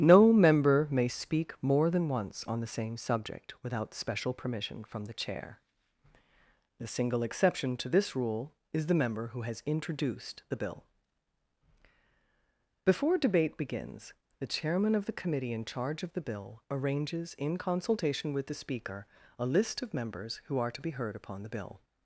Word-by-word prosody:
No 195 +8 +12
member 155 -7 +8
may 125 -3 +3
speak 155 +6 -2
more 140 +5 +4
than 175 -3 +2
once 115 -8 -3
on 115 0 -3
the 115 -1 -6
same 115 0 -4
subject 115 -2 -4
without 120 -3 -5
special 115 +3 -3
permission 115 -3 -5
from 110 -1 -9
the 115 - -11
chair. - - -6 1.2
The - - -8
single 120 -1 0
exception 130 - +2
to 125 - -5
this 195 +4 +3
rule 120 +2 -3 0.2
is 155 -1 -1
the 180 -2 +4
member 115 -4 -1
who 120 +1 -7
has 115 -1 -6
introduced 150 - -3
the - - -3
bill. - - -7 2.0
Before 290 - +4
debate 175 - +3
begins, 150 - -7 0.3
the - - -5
chairman 190 +8 +1
of 205 -2 0
the 225 - -5
committee 135 -9 -2
in 115 0 -5
charge 135 +7 -4
of 175 -2 -7
the 180 -6 -6
bill 105 0 -8
arranges, 145 +5 -2
in 155 +6 -2
consultation 180 - 0
with 140 -1 -3
the 150 - -5
Speaker, 110 -8 -7 0.3
a 120 - -2
list 200 - +2
of 235 - -9
members 115 -2 -5
who 140 - -2
are 120 -1 0
to 125 - -10
be 165 -2 -5
heard 110 -5 -4
upon 100 -2 -11
the 110 - -11
bill. - - -9
140 Hz, 170 wpm, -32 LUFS, 115-165 Hz, 2.0 s, No